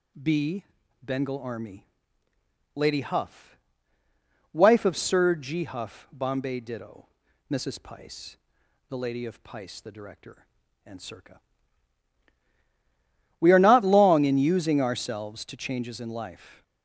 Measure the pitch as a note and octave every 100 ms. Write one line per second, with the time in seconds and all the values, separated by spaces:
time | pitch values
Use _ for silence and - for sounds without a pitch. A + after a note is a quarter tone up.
0 | _ - C3+ D3+ D3 G3 _ _ _ _
1 | B2 C3 C3+ C#3 B2+ A#2 A2 G2 _ _
2 | _ _ _ _ _ _ _ C#3+ D3+ D3
3 | A#2 F3 F#2 - - _ _ _ _ _
4 | _ _ _ _ _ D#3 G3 A#3 G3 D#3+
5 | - F#3 F3+ E3+ C3 E3+ D3 B2 A2 -
6 | - C3 C3 C3+ C3 B2+ A#2 A2 G2+ -
7 | - _ _ _ _ C3+ - - - A#2
8 | - - - - _ _ _ _ _ B2+
9 | B2 A#2+ A#2+ - - A#2+ F#2+ - A2 G#2
10 | G2+ E2+ A2+ G#2+ _ _ _ _ G#2+ F#2+
11 | - G#2 - - _ _ _ _ _ _
12 | _ _ _ _ _ _ _ _ _ _
13 | _ _ _ _ E3+ F#3 F#3+ B3 G3 G3+
14 | G3 D#3 C#3+ C3+ C#3+ F#3 D#3+ C#3+ B2+ A#2+
15 | - G#2+ G#2+ G#2+ - - - B2+ A#2+ A2+
16 | A#2 A2+ G#2 E2+ - - _ _